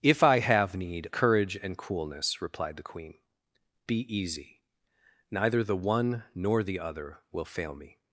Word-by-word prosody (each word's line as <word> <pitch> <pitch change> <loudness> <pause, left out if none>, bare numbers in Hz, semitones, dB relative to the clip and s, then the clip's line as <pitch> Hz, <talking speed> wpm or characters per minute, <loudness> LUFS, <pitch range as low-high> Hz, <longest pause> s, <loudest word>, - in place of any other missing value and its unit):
"If 150 +1 +7
I 130 - +9
have 105 -5 +4
need 85 -2 -7
courage 105 -6 +4
and 95 -3 -8
coolness," 75 -2 -3
replied - - -6
the - - -12
queen, 80 -2 -13 0.7
"be 115 -1 0
easy; 90 -6 -5 0.7
neither 110 +4 +2
the 105 -2 0
one 115 +5 0
nor 105 +4 +1
the 95 -2 -4
other 80 -2 -9
will - - -5
fail 80 -5 -6
me." 75 0 -19
100 Hz, 155 wpm, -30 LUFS, 85-115 Hz, 0.7 s, I